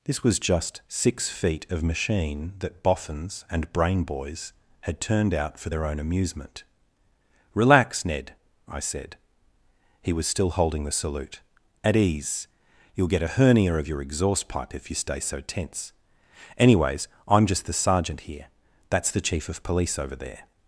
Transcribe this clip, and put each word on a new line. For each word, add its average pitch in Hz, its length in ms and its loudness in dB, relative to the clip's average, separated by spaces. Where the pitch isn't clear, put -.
This - 180 -4
was 107 160 4
just - 480 -2
six - 420 -2
feet 80 400 -4
of 82 140 -2
machine 82 720 -2
that 92 240 -8
boffins 87 680 -2
and 80 200 -4
brain 87 320 2
boys 73 480 -10
had - 180 -6
turned 107 320 0
out 78 280 -2
for - 100 -10
their 80 180 -2
own 76 140 -4
amusement. 82 640 -4
"Relax, 123 520 4
Ned," 73 280 -4
I 71 140 -10
said. 71 380 -10
He 90 120 -2
was 82 120 -2
still 95 260 0
holding 78 340 0
the 73 80 -6
salute. 71 480 -6
"At 107 140 4
ease. 82 500 0
You'll 92 200 0
get 82 80 0
a 82 40 -2
hernia 113 480 6
of 76 140 -2
your 71 120 -4
exhaust 80 460 -2
pipe - 260 -8
if - 160 -12
you 80 60 -6
stay 71 240 -6
so 71 220 -6
tense. - 500 -8
Anyways, 82 520 6
I'm 104 180 8
just 92 200 0
the 82 80 -6
sergeant 82 480 0
here. 71 260 -14
That's - 220 0
the 101 100 0
Chief - 280 -4
of - 140 -10
Police 87 360 -2
over 69 160 -8
there." 65 340 -14